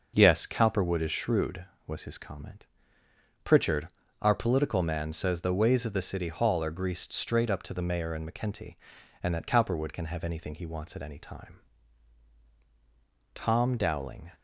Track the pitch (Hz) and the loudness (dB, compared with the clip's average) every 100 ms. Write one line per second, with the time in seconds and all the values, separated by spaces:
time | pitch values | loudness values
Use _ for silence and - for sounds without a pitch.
0 | _ 110 95 82 - - 113 104 87 85 | _ 8 8 8 -2 2 2 4 0 0
1 | 80 - - 113 76 90 90 _ - 76 | 0 -2 0 0 0 -4 -14 _ -10 -8
2 | - - - 76 - - - _ _ _ | -6 -8 -8 -12 -12 -14 -20 _ _ _
3 | _ _ _ _ - 151 - 76 80 _ | _ _ _ _ 4 4 6 -2 -2 _
4 | _ _ 107 104 117 131 143 98 85 78 | _ _ 0 2 2 2 4 2 2 0
5 | 78 80 92 87 92 92 110 127 117 101 | -2 0 0 0 0 2 4 4 0 -2
6 | - 95 85 - 110 87 80 85 92 87 | -2 -4 -4 0 0 2 -2 -2 -2 -2
7 | - - - 117 117 98 - 90 87 87 | -2 -2 0 0 2 -2 -4 -4 -2 -2
8 | 82 80 80 - 107 - - - - - | -2 -4 -6 -6 -6 -6 -12 -16 -20 -20
9 | - _ 98 82 - 120 113 82 78 - | -20 _ -2 -2 2 0 2 -2 -4 -6
10 | 82 82 85 82 80 80 82 80 76 90 | -6 -4 -4 -4 -8 -8 -8 -8 -8 -10
11 | 76 71 - 69 - - _ _ _ _ | -10 -10 -12 -14 -14 -20 _ _ _ _
12 | _ _ _ _ _ _ _ _ _ _ | _ _ _ _ _ _ _ _ _ _
13 | _ _ _ - - 117 123 123 92 73 | _ _ _ -6 0 2 2 2 0 0
14 | 67 55 80 - | -4 -10 -14 -18